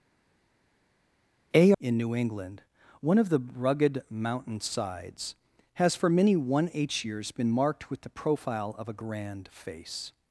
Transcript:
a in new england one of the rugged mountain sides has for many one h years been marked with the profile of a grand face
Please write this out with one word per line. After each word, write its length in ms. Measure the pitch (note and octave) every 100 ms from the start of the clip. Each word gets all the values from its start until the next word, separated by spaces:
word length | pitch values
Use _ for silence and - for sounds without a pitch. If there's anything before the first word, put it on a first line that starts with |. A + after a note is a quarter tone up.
| _ _ _ _ _ _ _ _ _ _ _ _ _ _ _
a 180 | D#3+ F#3 G3+
in 160 | B2+ A#2
new 180 | A#2
england 480 | A#2+ A#2 G#2 F#2 G2+ _ _ - -
one 180 | D3 G#3
of 100 | G3+
the 100 | D3+ B2
rugged 480 | B2 B2+ C#3+ D3 C3 -
mountain 500 | A2 A2+ B2 B2+ G#2+
sides 760 | - - G2+ F2+ F#2 - - - _ _ _
has 200 | - F3
for 140 | - F3+
many 260 | E3+ G#3
one 360 | F#3 B2+ C#3 E3+
h 320 | D3+ D3 -
years 260 | A2+ G#2+ G#2
been 200 | - A#2
marked 400 | A#2+ C#3+ D3 -
with 100 | C3+
the 80 | -
profile 640 | - D#3 D3+ - A2 G#2 G#2+
of 100 | A2+
a 40 |
grand 560 | G#2 A2 G#2+ G#2 G2 F#2
face 600 | - - D#2+ E2+ - - _ _